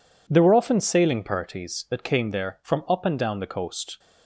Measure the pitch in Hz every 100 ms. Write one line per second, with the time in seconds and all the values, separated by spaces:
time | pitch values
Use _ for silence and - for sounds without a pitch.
0 | _ _ _ 156 170 226 - 226 - 175
1 | 170 117 98 95 85 95 87 - - 123
2 | - 135 110 98 95 - - 151 - 180
3 | 190 139 117 101 92 - 87 - - -
4 | _ _